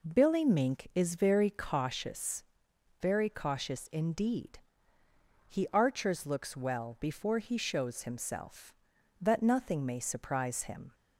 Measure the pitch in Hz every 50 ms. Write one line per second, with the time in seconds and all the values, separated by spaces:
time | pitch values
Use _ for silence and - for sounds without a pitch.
0 | - 160 160 247 277 311 320 330 320 277 190 151 131 131 135 - - - _ 180
1 | 180 170 175 170 196 196 196 208 208 208 - - - - - 143 127 127 - -
2 | - - - - - - - - - _ _ _ _ _ _ _ _ _ _ _
3 | - 180 196 214 214 214 _ - - 147 139 131 - - 135 - - - - 156
4 | 160 165 160 - 208 226 240 151 - - - - _ _ _ _ _ _ _ _
5 | _ _ _ _ _ _ _ _ _ _ - 196 190 - - 202 233 277 262 -
6 | - 202 175 - - 143 143 139 - - - 135 127 131 127 117 117 117 117 _
7 | - 156 - - - 208 226 226 220 - 240 226 - - - 151 131 123 120 -
8 | - 120 123 120 - - 117 - - - - - - - _ _ _ _ _ _
9 | _ _ _ _ 180 202 226 - 220 226 247 262 - - 180 147 139 127 123 123
10 | - - - 120 - - 143 131 127 127 120 - - - 98 82 85 - _ _
11 | _ _ _